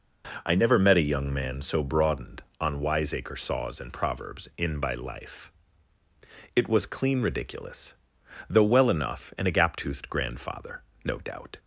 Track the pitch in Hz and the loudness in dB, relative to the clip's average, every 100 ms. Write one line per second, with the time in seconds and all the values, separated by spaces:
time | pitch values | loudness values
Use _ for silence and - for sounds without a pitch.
0 | _ _ - - - 87 117 117 98 92 | _ _ -14 -10 0 2 4 6 8 6
1 | 73 71 69 69 65 67 69 80 69 78 | 6 0 0 -2 -2 -4 -2 -2 0 2
2 | 78 69 60 - - _ 80 71 73 78 | 2 0 -6 -14 -18 _ -4 -2 0 0
3 | 78 73 - - - 62 58 - 62 - | 0 -4 -6 -8 -4 -2 -4 -8 -10 -4
4 | 73 64 52 - - - 85 76 67 60 | -2 -2 -8 -12 -14 -4 -2 0 -2 -4
5 | 64 53 - - - _ _ _ _ _ | -8 -10 -14 -16 -20 _ _ _ _ _
6 | _ _ - - - - 101 107 - - | _ _ -20 -20 -2 0 4 2 2 0
7 | 135 131 104 67 - - - - - - | 0 2 0 -2 -6 -10 -10 -10 -12 -14
8 | _ _ _ - - 113 104 127 127 82 | _ _ _ -20 2 4 6 6 6 2
9 | 58 58 - - 92 87 85 - 73 67 | 0 -6 -12 -2 0 4 2 2 -6 -6
10 | - 73 62 58 - - - - _ _ | -4 -4 -4 -6 -8 -10 -12 -14 _ _
11 | - 52 50 50 - - | -6 -6 -8 -10 -14 -18